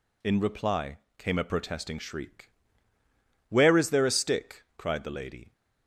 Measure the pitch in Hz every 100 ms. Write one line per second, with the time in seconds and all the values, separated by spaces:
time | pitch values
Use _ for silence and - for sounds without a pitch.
0 | _ _ 104 101 101 - 107 92 71 71
1 | _ - - 90 85 87 - 80 - 78
2 | - 80 67 - - _ _ _ _ _
3 | _ _ _ _ _ 113 151 165 151 143
4 | 131 - - 123 - - _ - 85 76
5 | 73 71 65 64 - _ _ _